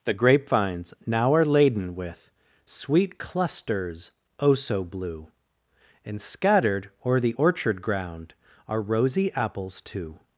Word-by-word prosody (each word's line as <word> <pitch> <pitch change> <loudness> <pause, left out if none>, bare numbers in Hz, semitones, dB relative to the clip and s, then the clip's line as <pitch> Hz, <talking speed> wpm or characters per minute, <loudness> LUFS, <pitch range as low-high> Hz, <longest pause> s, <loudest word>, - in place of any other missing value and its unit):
The - - +1
grapevines 115 -9 +3
now 115 +5 +3
are 165 0 +6
laden 135 - +3
with 90 -2 -11 0.3
Sweet 180 +6 0
clusters, 95 - -4 0.3
oh, 140 0 +5
so 120 -8 -3
blue! 85 -3 -9 0.8
And 105 0 -9
scattered 105 - +1 0.2
o'er 125 +1 +3
the 120 -2 0
orchard 120 - +1
ground 90 -6 -5 0.3
Are 110 0 -2
rosy 130 - +1
apples, 95 -3 -5
too. 80 -6 -10
110 Hz, 120 wpm, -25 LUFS, 95-140 Hz, 0.8 s, are